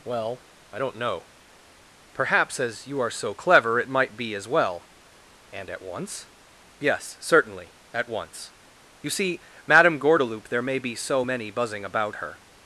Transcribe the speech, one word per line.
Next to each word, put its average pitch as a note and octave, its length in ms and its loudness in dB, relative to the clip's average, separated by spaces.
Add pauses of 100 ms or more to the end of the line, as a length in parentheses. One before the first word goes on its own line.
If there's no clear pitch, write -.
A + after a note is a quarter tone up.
"Well; A#2 380 -4 (300)
I G#2 80 -10
don't B2 180 -4
know. A2 300 -4 (880)
Perhaps D#3+ 440 0
as A#2+ 300 -4
you C#3 140 -4
are A2+ 80 0
so G#2 240 -6
clever, A#2+ 440 6
it A#2+ 120 0
might C3 260 0
be A2+ 180 -6
as G2+ 140 -8
well." A2+ 420 0 (640)
"And G2 180 -12
at F#2 120 -10
once?" F#2+ 480 -10 (500)
"Yes, C3+ 400 -2
certainly; F#2+ 600 0 (120)
at A#2+ 160 -4
once. G2 460 -8 (480)
You D3 80 -8
see, F3+ 320 -2 (240)
Madame D#3+ 340 8
Gordeloup, C3 480 2
there A#2+ 140 -2
may C3 160 -2
be B2 180 -6
so C3 300 -2
many A#2+ 260 -4
buzzing G#2+ 340 -4
about G#2 340 -2
her." D#2+ 260 -12 (240)